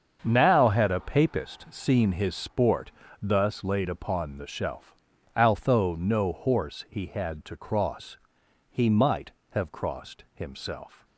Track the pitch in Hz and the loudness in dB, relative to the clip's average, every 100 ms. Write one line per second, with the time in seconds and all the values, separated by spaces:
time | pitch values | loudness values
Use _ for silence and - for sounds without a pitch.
0 | _ _ 110 120 165 170 120 101 104 90 | _ _ 2 4 6 6 4 4 2 0
1 | - 139 156 - - - - - - 127 | 0 0 2 0 -8 -16 -20 -6 2 4
2 | 107 87 98 - - - 120 82 - _ | 4 0 -2 -4 -8 0 2 2 -4 _
3 | - - 101 101 104 - 95 101 90 87 | -20 -10 0 2 2 -2 -2 -2 -2 -6
4 | - 90 78 69 71 - 87 - - _ | -4 -4 -4 -10 -12 -6 -6 -6 -18 _
5 | _ _ _ - 117 101 - 120 92 82 | _ _ _ 2 2 2 2 2 2 0
6 | 92 110 95 - - 120 80 - - 107 | 0 0 0 -2 -2 -2 -2 -10 -12 -10
7 | 90 104 87 78 - 98 - 107 90 - | -8 -6 -6 -8 -12 -16 -4 -2 -2 -4
8 | - - _ _ _ _ _ - 117 107 | -18 -20 _ _ _ _ _ 0 2 4
9 | 139 85 - _ _ 110 90 - 85 65 | 2 0 -6 _ _ -6 -4 -6 -6 -6
10 | - - - _ 85 - - 73 - - | -12 -20 -20 _ -12 -10 -10 -12 -14 -20
11 | _ | _